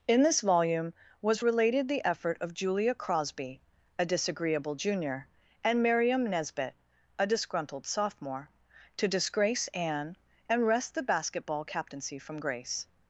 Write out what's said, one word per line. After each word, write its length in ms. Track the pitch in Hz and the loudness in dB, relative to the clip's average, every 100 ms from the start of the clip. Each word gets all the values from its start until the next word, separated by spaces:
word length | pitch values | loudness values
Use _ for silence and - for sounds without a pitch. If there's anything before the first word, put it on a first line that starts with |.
| - | 4
In 160 | 240 | 6
this 180 | 294 - | 6 4
volume 540 | 202 175 165 165 170 - - _ | 4 4 4 2 -2 -8 -20 _
was 220 | 208 220 | 0 2
related 480 | 233 233 226 262 262 | 2 4 4 2 0
the 120 | 285 - | 0 0
effort 320 | 165 170 165 | 0 -2 -4
of 140 | 170 | -6
Julia 400 | 170 190 190 226 | -4 -2 2 0
Crosby, 680 | 240 - 170 143 - 131 131 _ _ _ - | -2 -2 -2 -2 -6 -10 -12 _ _ _ -2
a 80 | 180 | 0
disagreeable 720 | 175 - 156 165 156 147 | 0 0 -2 0 0 -2
junior, 520 | 143 202 196 151 131 - _ _ _ | -4 -2 0 -2 -4 -8 _ _ _
and 180 | 226 240 | 0 4
Miriam 480 | 233 233 240 262 240 | 4 4 2 2 0
Nesbit, 440 | 170 151 - 127 _ _ _ _ - | -2 -2 -4 -6 _ _ _ _ -4
a 80 | 196 | 0
disgruntled 640 | 220 - 175 151 139 - | 0 -2 -6 -4 -10 -6
sophomore, 600 | - 208 - 139 131 147 _ _ - - - | -4 -4 -4 -8 -8 -10 _ _ -20 -18 -4
to 120 | 202 | 0
disgrace 580 | 185 - - 208 240 - | 0 -2 0 0 0 -6
Anne 480 | 180 165 147 151 180 _ _ - | -4 -4 -2 -6 -12 _ _ -2
and 200 | 233 226 | 0 2
wrest 260 | 233 - | 2 -2
the 80 | - | -6
basketball 600 | 262 175 - 170 - 151 | -2 -2 -2 -6 -4 -6
captaincy 560 | 156 175 - 139 - 139 | -4 -6 -6 -10 -10 -12
from 200 | - 156 | -10 -6
Grace. 500 | 147 123 123 - - _ | -4 -6 -6 -8 -10 _